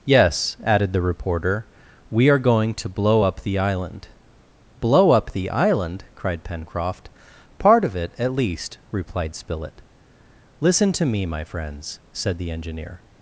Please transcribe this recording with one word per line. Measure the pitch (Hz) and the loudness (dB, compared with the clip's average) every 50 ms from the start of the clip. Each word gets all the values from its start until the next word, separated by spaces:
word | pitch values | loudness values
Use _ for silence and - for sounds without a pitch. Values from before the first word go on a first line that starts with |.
| _ | _
"Yes," | 135 135 127 101 85 - - - - - - - | 6 6 6 6 6 2 -2 -6 -6 -8 -6 0
added | 110 107 101 101 95 92 | 2 2 2 2 0 0
the | 92 | 0
reporter, | 87 90 85 - - 98 87 82 73 90 98 110 110 - - - - - - - _ - | 0 0 -2 -2 -2 -4 -2 -2 0 -2 -2 -2 -6 -12 -20 -20 -20 -20 -20 -20 _ -2
"we | 110 113 127 | 2 4 4
are | 143 143 139 | 4 4 4
going | 123 127 117 110 110 110 107 | 4 2 2 4 2 0 -4
to | - - 95 | -6 -8 -8
blow | 92 - 101 104 110 110 | -4 0 2 4 4 4
up | 101 95 - - | 4 2 0 -2
the | - 101 98 | -6 -4 -2
island" | 95 95 101 98 92 92 87 98 98 - - - _ _ _ _ _ _ _ _ _ _ _ - - | 0 0 0 -2 -2 -4 -8 -10 -14 -18 -20 -20 _ _ _ _ _ _ _ _ _ _ _ -10 -4
"Blow | - 113 127 165 196 175 | 0 4 4 6 6 6
up | 127 110 - - - | 6 4 2 0 -6
the | 98 92 90 | -6 -6 -4
island?" | - 113 160 214 185 113 90 82 90 98 - - - | -2 0 0 2 2 0 -2 -4 -6 -10 -12 -18 -20
cried | - - 95 87 82 | -6 -4 -4 -4 -4
Pencroft. | - - 87 80 80 - - 85 82 90 92 - - - - - - - - - - _ - | -6 -8 -8 -8 -10 -8 -6 -4 -4 -4 -6 -8 -14 -20 -20 -20 -20 -20 -20 -20 -20 _ -14
"Part | _ - 196 226 233 202 | _ 4 4 4 4 4
of | 127 95 | -2 -2
it, | 90 85 85 - | -4 -6 -6 -4
at | - 117 127 | -2 -2 -2
least," | 131 135 127 98 82 - - - - - - - | 0 0 0 -2 -2 -6 -8 -14 -16 -18 -14 -6
replied | - 101 87 - - 92 82 80 - | -6 -6 -6 -4 -4 -4 -4 -4 -8
Spilett. | - - - 82 80 80 - _ - - _ _ _ _ _ _ _ - - - - - _ _ _ | -12 -8 -8 -6 -6 -6 -12 _ -18 -20 _ _ _ _ _ _ _ -20 -20 -20 -20 -20 _ _ _
"Listen | 143 175 185 - 208 196 175 | 0 2 2 2 0 0 0
to | - 175 | 0 0
me, | 139 110 101 95 | 0 0 -2 -2
my | 85 80 78 | -4 -4 -6
friends," | 78 - - 85 78 76 73 73 76 - - - _ _ - | -8 -6 -8 -8 -6 -6 -10 -12 -14 -16 -16 -18 _ _ -14
said | - - 104 90 | -6 -4 -4 -4
the | 82 90 85 | -4 -4 -6
engineer. | 82 82 80 82 80 80 78 - 87 - _ _ _ _ | -6 -6 -6 -8 -8 -8 -10 -12 -14 -18 _ _ _ _